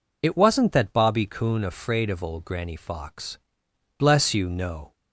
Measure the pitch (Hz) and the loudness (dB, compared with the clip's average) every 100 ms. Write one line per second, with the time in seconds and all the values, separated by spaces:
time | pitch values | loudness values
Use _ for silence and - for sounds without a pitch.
0 | _ _ 156 - 208 247 233 143 107 113 | _ _ -4 4 4 4 4 2 2 4
1 | 110 110 101 - 113 113 98 - - 113 | 4 2 -2 -2 -2 0 -4 -6 -4 -2
2 | 110 92 82 82 - 90 85 78 - 82 | -2 -4 -6 -8 -8 -6 -6 -10 -10 -10
3 | 76 - - - _ _ _ _ _ _ | -10 -14 -14 -14 _ _ _ _ _ _
4 | 143 147 - 107 90 87 90 78 73 _ | 4 4 2 0 -2 -2 -4 -6 -14 _
5 | _ | _